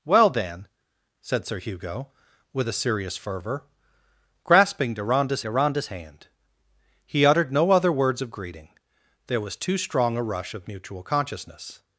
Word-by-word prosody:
"Well, 220 -3 +7
Dan," 95 -4 -5 0.5
said - - -3
Sir - - -5
Hugo, 95 +10 -8 0.4
with 130 -3 -2
a 115 - -3
serious 100 -5 -2
fervor, 105 +9 -7 0.8
grasping 170 - +5
Deronda's 130 +6 0
Deronda's 140 +6 0
hand. 80 -6 -14 0.8
He 145 -1 +3
uttered 150 -1 +5
no 160 +7 +3
other 180 -2 +5
words 130 -2 +1
of 130 -3 -6
greeting; 90 -7 -12 0.5
there 120 -3 -2
was 105 -1 -7
too 190 +1 -2
strong 125 -10 0
a 120 - -1
rush 105 -4 -5
of 100 -5 -12
mutual 95 -2 -11
consciousness. 145 +4 -5
125 Hz, 145 wpm, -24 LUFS, 100-145 Hz, 0.8 s, Well